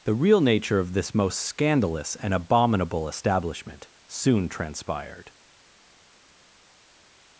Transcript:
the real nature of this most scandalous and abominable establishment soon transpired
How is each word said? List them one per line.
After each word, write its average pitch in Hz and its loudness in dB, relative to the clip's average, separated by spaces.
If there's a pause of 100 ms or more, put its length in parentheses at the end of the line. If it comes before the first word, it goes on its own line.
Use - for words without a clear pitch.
the 107 2
real 190 4
nature 110 4
of 90 -4
this 92 -2
most 101 0
scandalous 107 -2
and 101 -4
abominable 90 2
establishment 82 -4 (200)
soon 107 0
transpired 73 -10 (2000)